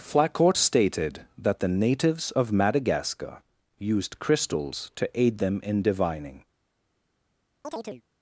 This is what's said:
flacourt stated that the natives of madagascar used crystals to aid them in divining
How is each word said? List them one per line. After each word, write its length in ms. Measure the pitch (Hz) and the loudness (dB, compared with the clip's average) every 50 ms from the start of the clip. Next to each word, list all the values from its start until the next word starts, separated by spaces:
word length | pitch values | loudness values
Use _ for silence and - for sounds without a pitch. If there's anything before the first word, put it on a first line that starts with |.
flacourt 560 | - - - 147 151 160 _ - 165 180 190 | -16 2 2 2 2 2 _ 4 4 4 4
stated 680 | - - - - 127 104 92 - - 80 76 - - - - _ | 4 0 2 4 4 4 4 2 -2 -4 -4 -4 -10 -16 -18 _
that 220 | - 92 110 98 _ | -2 -2 -2 0 _
the 100 | 101 90 | 0 0
natives 640 | 90 95 110 117 135 131 - 160 160 165 - - | 2 2 2 2 2 2 2 0 0 0 -8 -2
of 200 | - 131 127 110 | -2 -2 0 2
madagascar 880 | 104 98 98 104 120 147 131 104 80 73 - - - - 73 64 64 - _ _ _ _ _ _ _ _ | 2 2 2 4 2 2 0 0 -2 0 -2 -6 -8 -8 -10 -12 -12 -18 _ _ _ _ _ _ _ _
used 400 | 98 104 110 101 90 - - _ | -4 0 0 0 -2 -4 -10 _
crystals 720 | - - 151 151 - - - 78 73 - 131 - - - _ | 0 0 0 0 0 -4 -4 -4 -4 -6 -8 -12 -14 -14 _
to 140 | - - - - 117 | -6 -6 -4 0 2
aid 180 | 123 120 110 | 2 2 2
them 220 | 104 95 95 98 98 - | 2 -2 0 0 -2 -2
in 180 | 104 104 104 | -2 -2 2
divining 640 | 95 107 98 95 92 85 80 76 73 69 65 - _ _ _ _ _ _ _ _ _ _ _ _ _ _ _ _ _ _ _ _ _ _ _ _ _ 294 311 247 226 220 196 120 _ _ _ _ | 2 0 2 2 0 0 0 -6 -10 -12 -14 -18 _ _ _ _ _ _ _ _ _ _ _ _ _ _ _ _ _ _ _ _ _ _ _ _ _ -12 -10 -10 -10 -10 -14 -14 _ _ _ _